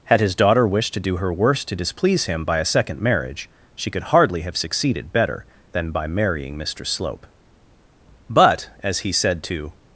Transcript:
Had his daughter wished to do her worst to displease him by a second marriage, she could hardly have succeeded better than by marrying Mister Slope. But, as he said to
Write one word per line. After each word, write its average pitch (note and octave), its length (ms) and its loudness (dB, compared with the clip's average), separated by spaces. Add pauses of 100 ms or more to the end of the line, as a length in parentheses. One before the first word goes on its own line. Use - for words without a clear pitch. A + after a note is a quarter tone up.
Had A2+ 140 6
his G2+ 160 2
daughter A2+ 320 6
wished G2+ 260 0
to G#2+ 60 -4
do F#2 180 -2
her F2+ 160 -2
worst A2+ 340 0
to - 80 -6
displease E3+ 500 -2
him D#2+ 200 -4
by E2 140 0
a D#2+ 60 -2
second F#2 340 -2
marriage, D#2 500 -2 (260)
she - 160 -6
could F2+ 120 -6
hardly A#2 380 4
have E2+ 160 -6
succeeded - 560 -2
better E2+ 320 0 (260)
than E2 200 -4
by D#2 160 -4
marrying D#2+ 500 -2
Mister - 260 -8
Slope. - 440 -6 (1000)
But, C3 400 4 (100)
as G2 200 -2
he G2 120 -4
said F2 320 0
to D#2 300 -6 (220)